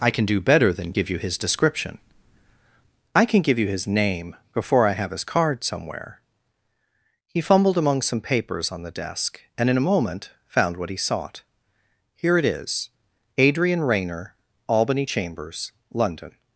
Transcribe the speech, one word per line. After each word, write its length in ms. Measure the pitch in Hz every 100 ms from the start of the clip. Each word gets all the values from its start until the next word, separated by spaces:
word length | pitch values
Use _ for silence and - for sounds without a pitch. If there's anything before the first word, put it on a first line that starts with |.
I 60 | 120
can 160 | -
do 160 | 104 104
better 320 | 92 156 113
than 200 | 85 87
give 180 | 101 90
you 80 | 87
his 200 | 92 -
description. 600 | 90 - 156 - - - _ _ _ _ _ _ _ _ _ _ _
I 120 | 165
can 160 | 226 214
give 180 | 151 117
you 80 | 101
his 200 | 95 101
name, 480 | 104 104 87 85 - _
before 340 | 113 - 131 107
I 60 |
have 180 | 98 95
his 140 | 85
card 380 | - 170 160 127
somewhere." 580 | - 85 85 67 - - _ _ _ _ _ _ _ _ _ _ _
He 140 | 175
fumbled 360 | 160 190 196 180
among 240 | 147 139
some 200 | - 113
papers 500 | - 123 - 87 82
on 120 | 87
the 120 | 85
desk, 460 | - 82 87 - - _ -
and 120 | 120
in 80 | 127
a 140 | 147
moment 400 | 196 104 92 - _ _
found 300 | - 92 87
what 120 | 90
he 80 | 95
sought. 460 | - 107 76 - _ _ _ _ _ _ _
"Here 220 | _ 170 175
it 80 |
is! 460 | 139 73 - - - _ _ _ _ -
Adrian 440 | 139 147 175 175
Rayner, 540 | 143 104 90 85 - _ _ _ -
Albany 380 | 110 113 135
Chambers, 720 | 139 - 87 80 78 - - _ _
London." 440 | 117 107 80 73 _ _